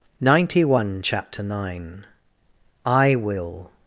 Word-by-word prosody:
Ninety 155 Hz, +2 st, +4 dB
one 100 Hz, -6 st, -1 dB
CHAPTER 100 Hz, +3 st, -4 dB
nine. 95 Hz, -2 st, -9 dB, 0.8 s
I 135 Hz, +2 st, +4 dB
WILL. 95 Hz, -5 st, -7 dB
105 Hz, 95 wpm, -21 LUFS, 95-135 Hz, 0.8 s, Ninety